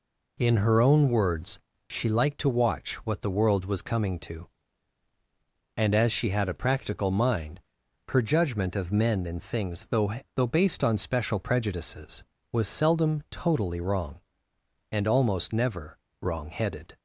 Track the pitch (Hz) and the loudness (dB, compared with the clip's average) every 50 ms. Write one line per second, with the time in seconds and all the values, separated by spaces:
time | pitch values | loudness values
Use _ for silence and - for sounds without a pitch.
0 | _ _ _ _ _ _ _ - 123 120 120 107 101 113 110 113 120 135 147 151 | _ _ _ _ _ _ _ -2 2 2 2 4 4 4 4 6 6 6 6 6
1 | 147 131 120 113 101 90 85 82 82 - - - _ _ _ _ _ _ - - | 6 4 4 2 2 0 0 -2 -4 -8 -12 -12 _ _ _ _ _ _ -8 -4
2 | - 110 107 113 127 147 143 - - 143 120 120 120 110 82 - - - - - | -2 0 2 2 2 0 -2 0 -2 0 2 4 2 2 0 -2 -6 -10 -10 -6
3 | - 110 107 - - 104 90 101 110 110 101 98 92 95 101 92 - - 117 113 | -4 -4 -4 -2 -2 -2 0 2 4 4 4 2 2 -2 -4 -4 -2 -2 -2 0
4 | 107 95 92 85 - - 85 82 82 - _ _ _ _ _ _ _ _ _ _ | 0 0 -2 -4 -6 -10 -10 -12 -12 -16 _ _ _ _ _ _ _ _ _ _
5 | _ _ _ _ _ _ _ _ _ _ _ _ _ _ _ - 110 104 101 107 | _ _ _ _ _ _ _ _ _ _ _ _ _ _ _ 0 2 2 4 4
6 | 117 117 - - - 107 98 104 101 92 85 - - 123 135 135 - - 101 - | 2 2 0 0 -2 0 0 0 -2 -2 -4 -2 -2 -2 -2 -2 -4 -6 -4 -2
7 | 101 95 95 101 117 131 113 85 78 76 80 - _ _ _ _ _ _ _ _ | -2 0 2 2 0 0 0 -2 -4 -8 -12 -14 _ _ _ _ _ _ _ _
8 | _ - - 131 113 104 147 165 175 147 117 104 95 92 - 101 90 87 101 104 | _ 0 0 0 2 2 2 2 2 0 0 -2 -2 0 -2 -4 -2 0 2 2
9 | 110 117 110 95 90 85 85 85 - - - 117 101 90 87 - - _ - 113 | 2 2 0 0 -2 -4 -6 -6 -6 -4 -4 -4 -2 -4 -6 -8 -6 _ 0 0
10 | 107 101 107 127 - _ _ - 127 117 - 165 196 185 - - - 120 110 101 | 0 0 -2 -6 -10 _ _ -2 -2 0 2 2 2 2 2 0 0 2 2 0
11 | - - 127 123 113 - 110 95 - - 120 123 110 107 87 87 80 - - 78 | -2 -2 -2 -2 -2 -2 -4 -4 -2 0 0 0 0 -2 -4 -2 -4 -6 -8 -8
12 | 76 - - - - _ _ _ _ _ - 117 107 - - - 151 156 170 160 | -10 -12 -12 -14 -14 _ _ _ _ _ -2 0 0 0 0 2 2 2 2 2
13 | 165 156 156 147 - _ - - - 175 160 127 101 87 87 87 87 92 101 95 | 2 0 0 -2 -6 _ -14 -2 0 0 2 2 0 -2 -2 -2 -2 0 0 0
14 | 85 76 73 - _ _ _ _ _ _ _ _ _ _ _ _ _ _ - 104 | -2 -4 -10 -16 _ _ _ _ _ _ _ _ _ _ _ _ _ _ -4 -2
15 | 101 107 113 135 131 110 98 90 - - - 110 120 127 98 87 78 73 - _ | 0 2 2 2 2 2 0 0 -2 -2 -2 0 -2 -2 -2 -6 -10 -12 -16 _
16 | _ _ _ _ - 92 82 80 76 80 - - 113 101 92 87 80 - - _ | _ _ _ _ -4 -4 -4 -4 -6 -10 -4 -4 -4 -4 -4 -6 -12 -16 -20 _